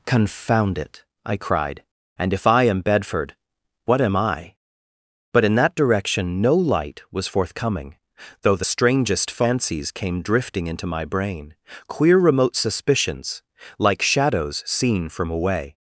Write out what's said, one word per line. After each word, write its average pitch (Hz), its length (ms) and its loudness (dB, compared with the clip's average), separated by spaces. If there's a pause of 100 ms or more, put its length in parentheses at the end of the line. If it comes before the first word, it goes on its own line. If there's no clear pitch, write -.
"Confound 107 720 0
it!" - 260 -12 (220)
I 104 120 -4
cried; 76 460 -4 (340)
"and 92 160 0
if 95 140 0
I 120 160 6
am 98 180 2
Bedford, 95 540 -2 (500)
what 127 160 2
am 101 140 0
I?" 90 400 -4 (760)
But 117 120 6
in 107 120 4
that 139 200 2
direction 101 680 0
no 127 120 4
light 98 480 0 (100)
was 95 160 -4
forthcoming, 90 680 -4 (460)
though 98 140 4
the 90 100 -4
strangest 123 680 0
fancies 117 600 -2
came 90 300 -4
drifting 104 460 -2
into 82 180 -6
my 80 180 -4
brain, 85 500 -6 (340)
queer 175 300 4
remote 139 380 4
suspicions, - 840 -2 (360)
like 101 240 2
shadows 92 640 0
seen 98 440 0
from 82 200 -4
away. 82 460 -4 (200)